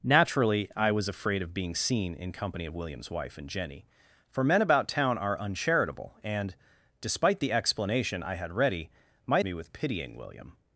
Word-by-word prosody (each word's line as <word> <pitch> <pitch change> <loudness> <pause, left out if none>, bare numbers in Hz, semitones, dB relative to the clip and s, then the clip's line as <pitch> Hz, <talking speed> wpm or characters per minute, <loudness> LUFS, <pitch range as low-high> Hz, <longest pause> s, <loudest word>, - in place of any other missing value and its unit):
Naturally 125 - +5
I 110 0 +4
was 105 -1 +1
afraid 100 0 -1
of 85 -2 -7
being 90 -3 -4
seen 95 -2 +1
in 90 +1 -8
company 90 -2 -6
of 80 - -9
William's 85 -3 -9
wife - - -6
and 75 -3 -12
Jenny, 80 -7 -6 0.4
for 130 - -1
men 175 +10 +6
about 220 - +5
town 130 -5 +2
are 100 0 -1
uncharitable, 100 -4 0
and, 100 -3 -3 0.5
despite 195 0 +2
the 140 -3 0
explanation 110 -3 +1
I 95 - -4
had 85 -1 -7
ready, 100 - +1 0.4
might - - +4
me 95 - -4
with 85 -1 -10
pitying - - -4
William. - - -15
100 Hz, 180 wpm, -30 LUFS, 85-115 Hz, 0.5 s, men